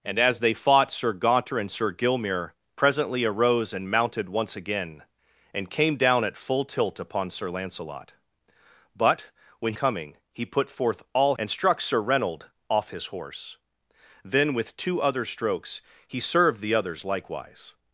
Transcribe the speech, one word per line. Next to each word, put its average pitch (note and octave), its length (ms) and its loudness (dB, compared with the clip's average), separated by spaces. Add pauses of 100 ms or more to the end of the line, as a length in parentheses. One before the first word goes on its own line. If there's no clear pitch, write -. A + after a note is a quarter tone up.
And G2 140 -4
as A#2+ 220 4
they A2+ 140 4
fought, C#3 380 4
Sir A#2 220 -2
Gaunter A#2+ 460 2
and G2+ 100 -4
Sir G#2+ 220 -2
Gilmere G2+ 600 -2 (220)
presently C3+ 480 2
arose A2+ 500 2
and F#2+ 180 -6
mounted A2+ 380 0
once G#2+ 260 -2
again, F2+ 480 -6 (500)
and G2 160 -6
came D#3 260 2
down B2+ 280 4
at G#2 140 -4
full C3 280 -2
tilt G#2+ 340 -2
upon F#2+ 300 -4
Sir F2+ 220 -6
Lancelot. F2 640 -8 (800)
But, B2+ 340 2 (300)
when A2+ 140 0
coming, G2+ 420 -2 (180)
he A#2+ 120 -6
put - 240 -2
forth A#2 340 -2 (120)
all C#3 240 4
and G#2+ 100 -2
struck - 320 2
Sir A#2+ 200 2
Reynold G#2+ 480 0 (200)
off G#2+ 220 0
his F2+ 160 -10
horse. - 500 -12 (680)
Then, C3+ 300 0
with A#2 240 -4
two F3+ 240 -2
other C3 240 0
strokes, - 560 -4 (260)
he B2+ 140 -6
served D#3 400 2
the G#2+ 140 0
others F#2 300 -2
likewise. E2 680 -8 (180)